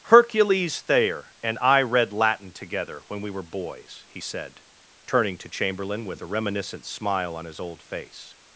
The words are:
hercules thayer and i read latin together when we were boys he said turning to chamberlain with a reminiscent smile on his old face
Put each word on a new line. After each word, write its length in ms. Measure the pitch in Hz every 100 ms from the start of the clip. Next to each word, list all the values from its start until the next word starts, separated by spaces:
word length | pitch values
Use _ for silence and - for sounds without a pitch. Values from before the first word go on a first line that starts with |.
hercules 760 | - 233 233 220 208 190 175 -
thayer 540 | - 139 104 80 - -
and 160 | 117 113
i 240 | 127 135
read 320 | 127 123 113
latin 380 | 104 110 104 98
together 520 | - 90 98 85 73 -
when 120 | 104
we 100 | 104
were 120 | 95
boys 640 | 82 98 87 65 - - -
he 140 | 92
said 420 | - 87 71 - _ _ _ _ -
turning 300 | 127 107 90
to 100 | 85
chamberlain 560 | - 98 92 98 104
with 180 | 107 85
a 40 | 87
reminiscent 580 | 104 107 101 95 87
smile 500 | - - 104 95 90
on 120 | 82 82
his 140 | 80
old 220 | 87 82
face 540 | - 90 71 - - - _